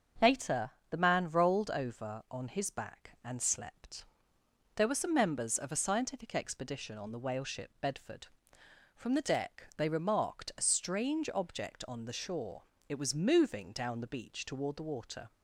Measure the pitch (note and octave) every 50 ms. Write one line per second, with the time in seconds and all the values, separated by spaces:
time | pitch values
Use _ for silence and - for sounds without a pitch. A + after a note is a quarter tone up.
0 | _ _ _ - A#3 A#3+ C4+ C4 - - C#3+ A#2+ G#2+ A2+ - _ _ _ - D#3+
1 | F3+ F3+ F3+ F3+ F#3 D#3+ D#3 E3+ F3 F3+ F#3 G#3 G#3+ - - C#3+ C3+ A#2+ A2+ -
2 | A2+ G#2+ G#2+ A2 - _ - B2+ B2+ B2+ - G3 G3+ - _ - G#2+ G2+ - _
3 | _ - - _ - A#2+ B2+ A#2+ - - - - A2 - _ _ - - - -
4 | - - _ _ _ _ _ _ _ _ _ _ _ _ _ - G#3+ A3+ C#4 -
5 | - F4+ D#4+ D4 A3 F3 D3 B2 A#2+ A2+ - - - - D#3 - - - G3 A3+
6 | B3+ - - - - - - D3 - - - - C3+ B2+ C#3+ - - - G#2+ G#2+
7 | G2+ G#2+ A2+ A#2+ B2 C3+ B2+ C3 C3+ C3+ - - - - _ _ - C#3 C3 -
8 | - - G#2+ - - - _ _ _ _ - - - - - - - _ _ -
9 | - A#3+ C4 D4+ D4 - E3 B2 G2 - _ - - - - - D3+ D#3+ D#3 D#3+
10 | E3 G3 G#3+ F#3 A#2 E2 - - - - - - - - - - - - F3+ G3+
11 | A#3+ C#4 D4+ D#4+ D#4 - - - F3 E3+ - - G#2 - - _ - - B2 A#2
12 | A2+ A#2+ A#2+ - - - F#3 D#3 A#2 G2 - - - _ _ _ _ _ D3 C3
13 | D3 B2+ C3+ D3+ F3 A#3+ E4 F4 D#4 - - G#2+ F#2+ E2+ A2+ - A#2+ B2 A#2 A#2
14 | A#2+ - - B2+ G#2 - - - - - C#3+ C3+ C#3 C#3+ C#3+ - D#3 D#3 D3+ A#2
15 | G#2+ - - - - A2 _ _